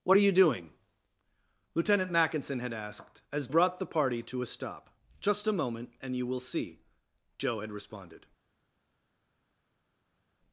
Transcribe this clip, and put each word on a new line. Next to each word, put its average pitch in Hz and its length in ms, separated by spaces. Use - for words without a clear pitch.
"What 190 140
are 202 100
you 202 60
doing?" 139 400
Lieutenant 185 340
Mackinson 156 500
had 123 120
asked, 107 500
as 143 160
Brought 170 320
the 185 80
party 127 340
to 123 220
a - 20
stop. - 500
"Just 202 280
a 208 120
moment 120 400
and 127 160
you 127 120
will 127 140
see," 107 420
Joe 117 200
had 107 120
responded. 98 560